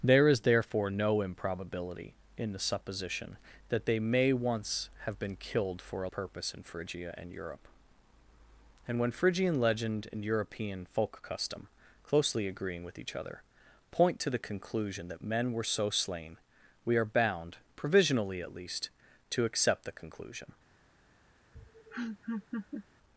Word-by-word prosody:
There 130 +3 +10
is 140 -6 +7
therefore 110 -3 +4
no 105 +1 +3
improbability 90 -2 -6 0.2
in 110 -3 -4
the 95 - -9
supposition 95 -2 -3 0.3
that - - 0
they 115 -1 +3
may 125 +4 +5
once 120 -4 0 0.2
have 110 -2 -5
been 100 -2 -4
killed 90 0 -2
for 95 - -7
a 95 - -3
purpose - - -5
in - - -15
Phrygia 85 0 -8
and 85 +1 -12
Europe; 90 - -10 1.2
and 120 0 -1
when 120 0 +2
Phrygian 180 0 +3
legend 110 -2 +1
and 105 -1 -6
European 105 -3 -3
folk - - -2
custom, - - -5 0.3
closely 140 -8 +3
agreeing 95 -2 -5
with 85 - -12
each - - -7
other, - - -8 0.5
point 175 -1 +5
to 145 - -1
the 120 -3 -1
conclusion 100 -2 -5
that - - -10
men 115 +3 0
were 115 0 -2
so 105 -2 +1
slain, 85 -5 0 0.5
we 120 0 +3
are 115 -1 +4
bound, 105 -7 +1 0.2
provisionally 130 - +4
at - - -10
least, 90 0 -4 0.4
to 120 - +2
accept 115 - +4
the - - -7
conclusion. - - -13
105 Hz, 140 wpm, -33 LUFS, 95-120 Hz, 1.2 s, There